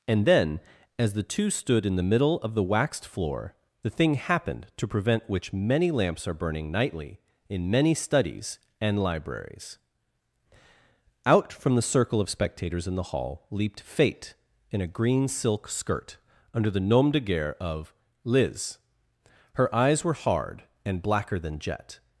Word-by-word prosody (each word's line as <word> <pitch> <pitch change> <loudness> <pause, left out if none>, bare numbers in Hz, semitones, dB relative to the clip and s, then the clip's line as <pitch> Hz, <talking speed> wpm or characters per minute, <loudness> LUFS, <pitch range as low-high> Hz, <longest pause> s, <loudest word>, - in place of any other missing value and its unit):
And 110 -3 +3
then, 80 -2 +5 0.4
as 115 -4 +1
the 105 0 -2
two 210 - -1
stood 125 - +2
in 100 -2 +1
the 90 - 0
middle 130 - +4
of 110 0 -5
the 105 -2 +2
waxed 105 +4 0
floor, - - -5 0.3
the - - -2
thing 155 +7 +3
happened 170 +6 -1
to 120 - -3
prevent 110 +2 0
which 95 -1 -4
many 135 - +2
lamps 95 - -1
are 85 - -2
burning 80 -1 -5
nightly 80 -3 -2 0.3
in 95 -2 -3
many 145 +7 +5
studies 155 - 0 0.2
and 105 -1 +1
libraries. 85 -6 -6 1.5
Out - - +6
from 125 - +1
the 120 - +4
circle 120 -2 +2
of 100 - -1
spectators 85 +1 -3
in 90 - -3
the 90 -1 -4
hall 70 -2 -6
leaped 105 +1 -3
Fate - - 0 0.4
in 100 - -1
a 90 - -3
green 120 +9 +2
silk 125 -6 -1
skirt, - - -4 0.4
under 110 -2 +1
the 100 -1 -1
nom 120 +9 +5
de 155 - +3
guerre 85 - -2
of 80 -2 -6 0.3
"Liz." 125 0 +1 0.7
Her 125 -4 +2
eyes 140 +7 +4
were 170 - +1
hard 130 - -2 0.2
and 95 -3 -3
blacker 105 0 0
than 80 -3 -7
jet. - - -8
105 Hz, 160 wpm, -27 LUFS, 90-125 Hz, 1.5 s, Out